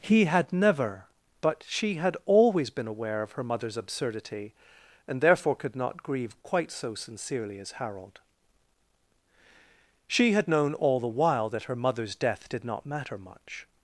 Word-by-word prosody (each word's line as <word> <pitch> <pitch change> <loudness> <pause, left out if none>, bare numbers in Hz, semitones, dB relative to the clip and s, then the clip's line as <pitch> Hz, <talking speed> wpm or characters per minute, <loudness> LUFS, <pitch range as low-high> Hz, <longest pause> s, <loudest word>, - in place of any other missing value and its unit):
He 215 0 +6
had 180 0 +2
never, 180 - +2 0.4
but 155 0 0
she 210 -3 -1
had 180 +3 0
always 200 - +6
been 110 +1 -7
aware 110 0 -4
of 105 0 -7
her 130 - -6
mother's 115 -2 -5
absurdity, 110 -2 -6 0.5
and 135 -3 -5
therefore 160 -3 +6
could - - -7
not 125 -1 -5
grieve 125 -5 -5
quite 180 -4 -1
so 110 - -7
sincerely 110 0 -7
as 100 - -10
Harold. 100 -3 -10 1.9
She 240 -3 +5
had 210 -4 +2
known 150 -3 +3
all 140 -4 +2
the 120 - -3
while 130 -2 +2
that 110 - -5
her 130 - -5
mother's 120 -5 -2
death - - -2
did - - -6
not - - -6
matter 145 -4 -7
much. 95 -2 -15
130 Hz, 160 wpm, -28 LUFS, 110-165 Hz, 1.9 s, He